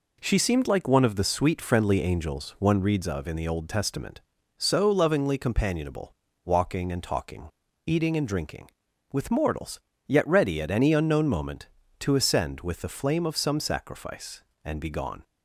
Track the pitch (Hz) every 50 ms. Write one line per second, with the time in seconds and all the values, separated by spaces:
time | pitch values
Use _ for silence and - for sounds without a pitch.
0 | _ _ _ _ - - 196 190 - - 233 254 254 - 202 185 - 131 131 131
1 | 131 113 101 98 95 - - - 139 151 170 - - - 127 113 107 101 98 95
2 | 71 90 90 85 80 80 69 71 - - - _ 95 101 104 98 92 104 104 98
3 | 85 90 71 71 69 82 80 80 80 82 82 82 80 80 - 107 98 - - 76
4 | 65 - - - _ _ _ _ _ _ _ _ - - - 156 202 214 202 185
5 | 165 156 156 143 139 139 139 131 - 131 110 - 113 98 90 80 73 69 62 -
6 | 50 - _ _ _ _ _ _ _ 90 87 87 90 - - 92 90 90 87 87
7 | - - 80 64 - - - - 82 80 _ _ _ _ _ _ _ - 160 165
8 | 160 160 160 156 147 107 98 90 78 - - - - - _ _ _ _ _ _
9 | _ _ - 135 - - 233 277 311 - 92 - - - - - _ _ _ _
10 | _ - 127 147 - 135 170 202 165 101 78 76 78 78 95 113 131 151 160 151
11 | 160 156 151 151 156 147 110 78 71 69 71 - - _ _ _ _ _ _ _
12 | - 143 139 135 - - - 123 87 71 69 67 - 87 87 - - 90 - -
13 | - 139 151 170 175 160 151 - - 151 143 151 - - 156 - _ - - -
14 | - - - - - - - - _ _ _ _ _ - 78 76 76 80 73 -
15 | 67 62 50 - - _ _ _